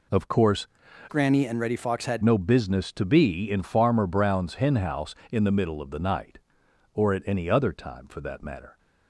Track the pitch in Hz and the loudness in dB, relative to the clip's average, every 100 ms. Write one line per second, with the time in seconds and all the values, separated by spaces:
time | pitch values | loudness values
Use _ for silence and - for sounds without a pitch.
0 | _ 98 - - 110 98 - _ _ - | _ -2 0 2 4 2 -6 _ _ -20
1 | - 147 139 139 131 117 117 117 123 117 | -6 0 4 4 2 -2 -2 -4 -2 -4
2 | - 117 107 113 87 131 98 95 - - | -4 0 2 2 4 2 4 -2 -2 -6
3 | 95 151 131 82 104 101 - 113 120 117 | 2 4 4 0 -4 -4 0 2 2 2
4 | 98 95 101 95 87 - 139 127 87 71 | 0 0 2 0 -2 -2 0 0 -2 -6
5 | - - - 117 101 101 87 78 69 73 | -10 -14 -6 -2 0 0 -2 -6 -8 -4
6 | 92 95 - - _ _ _ _ _ - | -2 -4 -6 -20 _ _ _ _ _ -2
7 | 104 95 98 101 85 113 101 76 - 62 | 0 0 -2 -4 0 0 0 -4 -14 -16
8 | 64 - 71 67 73 65 - _ _ _ | -16 -12 -12 -10 -12 -14 -16 _ _ _